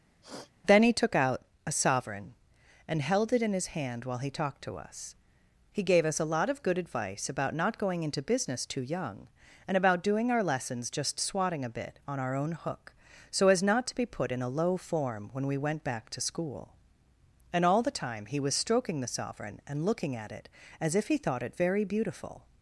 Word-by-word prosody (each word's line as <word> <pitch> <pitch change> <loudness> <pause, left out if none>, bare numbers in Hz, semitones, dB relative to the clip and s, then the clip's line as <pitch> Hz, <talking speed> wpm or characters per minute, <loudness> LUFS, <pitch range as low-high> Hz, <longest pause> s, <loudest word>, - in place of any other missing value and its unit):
Then 205 +1 +11
he 235 +1 +7
took 230 0 +1
out 130 -2 +3 0.3
a - - -2
sovereign, 110 -9 +1 0.5
and 160 -1 -1
held 195 - +2
it 250 -2 +4
in 215 -3 +1
his 185 -1 -1
hand 125 -7 -6
while 125 -1 -5
he 140 +3 -5
talked 145 0 -4
to - - -8
us. - - -12 0.6
He 210 - -2
gave 175 -3 +6
us 155 +1 +1
a 165 - +1
lot 160 - +1
of 285 0 -3
good 180 -1 +1
advice 105 - -4
about 140 -2 -2
not 210 +9 0
going 185 -5 -1
into 150 -1 -3
business 225 - -1
too 135 - -5
young, 170 +9 -6 0.4
and 190 +1 +2
about 185 -2 +5
doing 215 +5 +2
our 235 -2 +3
lessons 130 - -2
just 130 0 -2
swatting 185 -7 0
a 120 - -5
bit, 115 - -10
on 140 -1 -5
our 130 0 -2
own 145 +4 -2
hook, 165 - -9 0.4
so 195 0 +5
as 190 -1 +7
not 205 +6 +3
to - - -3
be 250 - 0
put 130 - -4
in 125 0 -3
a 125 - -3
low 165 +7 +1
form 125 - -4
when 135 0 -3
we 140 0 -1
went 150 +2 -2
back 115 -4 -5
to 130 - -7
school. 155 0 -4 0.8
And 175 0 +3
all 195 +7 +6
the 285 - 0
time 110 - -6
he 145 +4 -3
was 140 0 +1
stroking 230 - +1
the 125 - -5
sovereign - - -7
and 145 +3 -4
looking 190 - -1
at 110 -2 -10
it - - -13 0.3
as 160 +3 0
if 210 +8 +2
he 310 - +4
thought 125 - -3
it 120 - -7
very 185 +4 +2
beautiful. 210 +2 -4
160 Hz, 215 wpm, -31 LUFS, 130-195 Hz, 0.8 s, Then